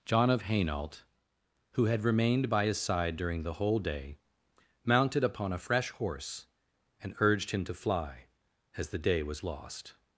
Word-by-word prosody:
John 115 +3 +5
of 125 -5 +2
Hainault, 80 -8 -2 0.7
who 120 - +3
had 110 -1 +1
remained 115 +3 +3
by 105 -2 +3
his 105 -2 +1
side 85 -2 0
during 85 -1 -3
the 85 +1 -4
whole 105 +5 +1
day, 75 -6 -6 0.7
mounted 130 +3 +4
upon 100 -6 -1
a 90 - -4
fresh 120 +8 0
horse - - -6 0.6
and - - -9
urged 105 -2 +4
him 100 -4 -1
to - - -7
fly, - - -3 0.5
as - - -5
the - - -4
day 85 -4 +2
was 75 0 -7
lost. - - -9
105 Hz, 165 wpm, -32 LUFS, 85-115 Hz, 0.7 s, John